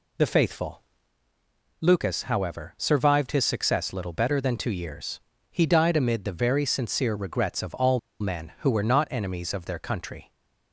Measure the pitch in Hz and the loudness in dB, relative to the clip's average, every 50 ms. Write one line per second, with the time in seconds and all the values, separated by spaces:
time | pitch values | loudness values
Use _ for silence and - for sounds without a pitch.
0 | _ _ _ - 156 - - 165 123 - - - 87 78 - - _ _ _ _ | _ _ _ 0 0 2 4 2 2 2 0 -6 -8 -8 -8 -14 _ _ _ _
1 | _ _ _ _ _ _ _ _ _ _ _ _ _ _ _ _ 160 165 180 - | _ _ _ _ _ _ _ _ _ _ _ _ _ _ _ _ 4 4 4 4
2 | - 98 - - - - 123 101 95 87 82 82 78 78 _ _ - - 156 135 | 2 -2 -2 -4 -4 -2 -2 0 0 -2 -4 -8 -12 -14 _ _ 0 2 2 4
3 | 123 143 143 143 139 - - 139 - - - - - - 120 92 - - - 95 | 6 4 4 4 2 0 0 0 0 0 -2 -2 0 0 0 0 -2 -4 -6 -6
4 | 87 90 85 - 113 127 147 139 127 131 123 107 - 123 101 90 85 80 71 71 | -6 -4 -2 -2 0 0 0 0 0 0 -2 0 -2 -2 -2 -2 -4 -6 -8 -10
5 | - - - - _ _ _ _ _ _ _ - 170 139 170 160 165 170 170 156 | -10 -10 -12 -12 _ _ _ _ _ _ _ 0 2 4 4 4 4 4 2 2
6 | 131 120 117 110 92 101 87 85 120 120 135 147 147 139 - - 123 110 - - | 2 2 2 0 -2 -6 -2 0 0 2 2 0 0 -2 -2 -2 -4 -4 -2 -2
7 | 139 117 107 101 101 90 - 123 107 90 - - - 87 - - 131 131 131 123 | 0 -2 -2 -2 -6 -4 0 0 0 0 -2 -6 -8 -6 -2 2 2 2 2 2
8 | _ _ _ _ 104 98 90 82 80 78 - - - 139 113 104 101 113 123 139 | _ _ _ _ -4 -2 -2 -4 -8 -12 -14 -2 0 0 2 2 2 4 2 2
9 | 151 - 139 120 101 92 92 87 87 - - 95 85 - 87 82 - - 110 90 | 2 0 -2 -4 -2 -2 -4 -4 -4 -4 -6 -6 -4 -6 -6 -6 -4 -4 -4 -4
10 | - - 82 76 - _ _ _ _ _ _ _ _ _ | -4 -10 -12 -14 -14 _ _ _ _ _ _ _ _ _